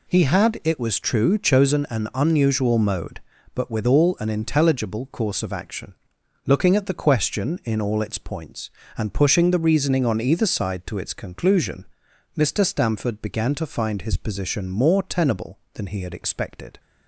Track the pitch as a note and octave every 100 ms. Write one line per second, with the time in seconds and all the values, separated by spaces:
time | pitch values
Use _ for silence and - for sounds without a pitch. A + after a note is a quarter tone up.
0 | _ F3+ C#3 F3+ A3 G#3+ D#3 D#3+ A#2 -
1 | - A2+ B2 G#3 - C3 C#3 D3 C#3+ A2+
2 | G#2+ C3 D3+ D#3+ C#3 C3+ B2+ A#2 G#2 F#2
3 | - - - _ - - B2 A2 A#2 C#3
4 | F3 - A2 G#2+ G#2+ D3 E3 C#3+ G2+ G#2+
5 | C3 - G#2+ G2 G2+ F#2 - - G#2+ -
6 | _ _ _ _ - C#3 F3+ G3+ G3 -
7 | - B2 - - G#2 F3 - A2 G#2 G#2+
8 | G#2+ - - F2+ D#2+ - - _ - -
9 | G#2+ - C#3+ - F3 F3+ D#3+ D#3 C#3 C3
10 | B2 A2 B2+ F3 A3 - F#2+ F#2 - G#2
11 | F2 - F#2 F2+ F3 G3 G#2 - - _
12 | _ _ _ - D3+ - G3+ - A#2 G#2+
13 | B2+ G#2+ G2+ A2+ A#2 C#3+ D#3+ - A2 G#2
14 | G#2+ - - F#2+ F#2 G#2 F#2+ G2 C3+ G3
15 | - - D#3 G2 - - _ - G2 G2+
16 | F2+ - - - A#2 - A#1+ - _ _